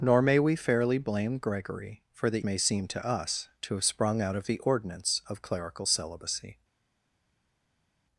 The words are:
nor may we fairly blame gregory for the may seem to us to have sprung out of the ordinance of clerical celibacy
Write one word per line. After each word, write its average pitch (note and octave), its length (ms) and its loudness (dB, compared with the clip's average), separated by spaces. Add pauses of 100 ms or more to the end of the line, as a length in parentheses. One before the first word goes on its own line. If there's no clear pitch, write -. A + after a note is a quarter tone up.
nor B2 200 8
may C3+ 160 6
we D#3 160 2
fairly B2 420 2
blame A2+ 400 -2
gregory G2+ 640 -6 (100)
for A#2+ 200 0
the G#2+ 140 -2
may G2 140 0
seem G2 320 0
to - 180 -6
us G#2+ 400 -4 (140)
to - 140 -4
have F#2+ 100 -2
sprung A2 360 2
out F#2+ 140 0
of G2+ 120 -4
the A2+ 120 -2
ordinance G#2+ 720 -2
of G2+ 140 -8
clerical F2 440 -6
celibacy E2+ 720 -4 (1600)